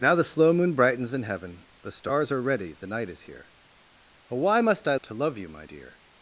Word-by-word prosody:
Now - - +6
the 170 - +4
slow 160 +1 +4
moon 175 +1 +2
brightens 125 -2 +2
in 135 - -2
heaven, 95 -5 -9 0.2
The - - -11
stars 145 +1 -2
are 135 -2 -1
ready, 125 - -2
the - - -15
night - - -5
is - - -13
here - - -18 0.8
Oh 120 - -4
why 200 - +4
must 215 -7 +2
I 140 - +3
to 110 - -14
love 150 +5 -2
you, 95 -5 -12
My 75 0 -17
dear? 75 -2 -20
130 Hz, 230 wpm, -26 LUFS, 100-160 Hz, 0.8 s, Now